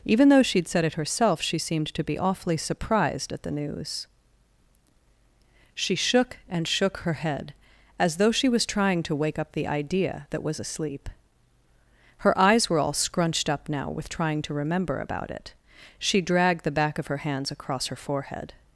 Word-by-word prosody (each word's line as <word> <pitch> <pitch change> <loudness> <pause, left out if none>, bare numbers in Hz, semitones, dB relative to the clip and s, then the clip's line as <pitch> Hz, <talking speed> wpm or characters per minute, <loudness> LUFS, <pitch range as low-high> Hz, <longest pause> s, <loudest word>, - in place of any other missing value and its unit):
Even 280 +6 +7
though 275 -2 +9
she'd 185 -8 +1
said 175 -3 +1
it 160 - -2
herself 165 +4 +1
she 170 - 0
seemed 155 -1 -2
to 160 - -3
be 150 0 -4
awfully 185 -2 -1
surprised 170 -2 -1
at - - -9
the - - -7
news. 145 0 -6 1.7
She 190 - 0
shook 250 +8 +3
and 170 -3 -3
shook 195 +2 +1
her 170 - -2
head 145 -1 -5 0.5
as 170 -2 +2
though 210 +3 +5
she 260 +4 +3
was 235 -3 +3
trying 195 -4 +1
to 155 - -3
wake 155 +1 -2
up 155 -1 -5
the 150 - -4
idea 145 +2 -2
that - - -5
was 155 +1 -4
asleep. 145 -4 -7 1.1
Her - - +3
eyes 205 +5 +7
were 165 -3 +2
all 145 +1 0
scrunched 165 +2 +1
up 145 -1 -3
now 145 -3 -4
with 155 - -8
trying 155 -3 -2
to 150 - -6
remember 170 +5 -2
about - - -7
it. - - -12 0.5
She 210 - +3
dragged 180 -1 +2
the 160 - -1
back 150 +2 0
of 165 - -5
her 140 - -3
hands 140 -2 -4
across 145 -3 -4
her 130 - -8
forehead. 140 +1 -7
160 Hz, 180 wpm, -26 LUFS, 150-185 Hz, 1.7 s, though